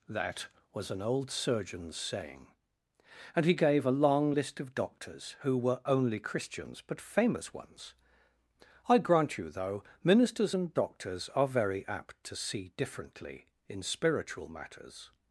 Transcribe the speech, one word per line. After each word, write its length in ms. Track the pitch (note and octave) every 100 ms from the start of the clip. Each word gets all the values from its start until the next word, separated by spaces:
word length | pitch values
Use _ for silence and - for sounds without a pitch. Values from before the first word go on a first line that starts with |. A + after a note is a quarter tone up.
| -
That 400 | G#2+ F2+ - - _ _
was 180 | G#2+ F#2+
an 100 | G2
old 280 | G#2+ C3+ C3
surgeon's 640 | - - A2+ F#2 F2 E2
saying. 520 | D#2 - G#2+ D2+ C#2 B1+ _ _ _ _ _ _ - -
And 100 | -
he 80 | D#3+
gave 320 | F3+ D#3 D3
a 60 | B2+
long 400 | C3+ D3 C#3+ D3
list 320 | C#3+ C3+ -
of 140 | C3+
doctors 600 | A#2+ F#2+ _ - C#2+ - -
who 160 | C#3 C3
were 240 | B2 B2+
only 340 | - C3+ B2+ G#2+
Christians, 640 | - - - - C2+ B1
but 200 | - D#3+
famous 520 | - - A#3 D3 -
ones. 420 | - - - - _ _ _ _ _ _ _ - - -
I 120 | B3
grant 380 | - E3 D3 -
you, 140 | D#2+
though, 320 | F#2+ F#2 G2+ - -
ministers 520 | E3 G#3+ A#3+ - G3+
and 200 | F#3 F3+
doctors 560 | - G2+ _ G2+ F2+ -
are 180 | - C#3
very 380 | B2+ G2+ G2 G2
apt 360 | G2+ - -
to 100 | -
see 380 | F#2+ - A2 F#2 -
differently 680 | C3+ - D2 - D2 C#2 _ _ _
in 160 | G2
spiritual 680 | F2+ - E3 C3 - - D#2
matters." 600 | D#2+ - - - - - _ _